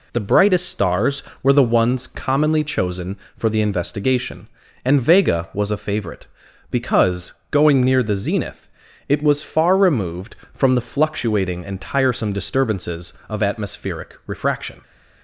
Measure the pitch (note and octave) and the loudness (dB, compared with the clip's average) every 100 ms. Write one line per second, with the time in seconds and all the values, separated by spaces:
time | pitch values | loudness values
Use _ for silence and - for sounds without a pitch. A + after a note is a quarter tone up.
0 | _ A#2+ G#2 C3+ G3+ F#3 - - F#2+ F2+ | _ -6 2 2 4 2 -2 -2 0 2
1 | A#2+ C#3 - - C3+ C#3 B2 A#2 A#2 B2+ | 0 -2 -12 -2 2 4 4 4 2 0
2 | - - - C3+ D3+ D#3 D3 - F#2 F2+ | -4 -6 -2 0 2 0 0 -2 -2 -2
3 | F2+ G2+ - - A2+ G#2+ G#2+ G2 - G#2+ | -6 -8 -12 -4 -2 0 0 0 -4 -4
4 | A#2 B2+ - - G#2 _ _ _ B2+ C#3+ | -2 -2 -4 -12 -18 _ _ _ 0 2
5 | B2 F#3 D3 E2+ F#2 F#2+ G#2 G#2 - G#2 | 6 4 4 0 -2 -2 -2 -2 -2 -4
6 | F#2 - - _ - _ - A#2+ - G#3 | -4 -12 -18 _ -20 _ -4 -4 0 2
7 | G2+ F2+ - - _ C#3+ D3+ C#3 B2+ C3 | 2 0 -6 -12 _ 2 4 4 2 2
8 | A2 G2 A#2+ F#3+ D#2 - _ _ - - | 0 -2 -2 -2 -4 -10 _ _ -20 -20
9 | - D3 D3+ C#3+ - - E3 F#3+ F#3+ C3 | -4 0 2 0 0 0 2 4 2 2
10 | F2 E2+ G2 - - - C3 B2+ - C#3 | -2 -6 -10 -16 -20 0 2 2 -2 -2
11 | D#3 - A#2 G#2+ F#2 F2+ F2+ G2 - C#3 | -2 0 0 0 0 -4 -6 -8 -4 0
12 | C3+ - G#2+ G2 - C3+ A#2+ G2 - E2+ | 0 0 -2 -2 -2 -2 0 -2 -4 -6
13 | F2 - - G#2 G2+ G#2 G#2 - G2 D#2+ | -8 -12 -10 -2 -2 -2 -6 -4 -6 -6
14 | F2 - - G2 C#3 C3 - - _ _ | -10 -16 -10 -4 -4 -4 -10 -16 _ _
15 | _ _ | _ _